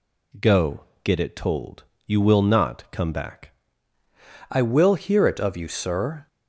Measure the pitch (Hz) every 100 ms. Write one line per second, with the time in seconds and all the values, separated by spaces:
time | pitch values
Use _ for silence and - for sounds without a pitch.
0 | _ _ _ 104 113 98 78 71 _ _
1 | - 85 - - 95 76 57 - _ _
2 | - 104 104 104 101 110 76 - - -
3 | 85 78 - - - _ _ _ _ _
4 | _ _ - - - 135 117 131 185 196
5 | - 202 131 - 101 87 80 - 95 87
6 | 123 160 - _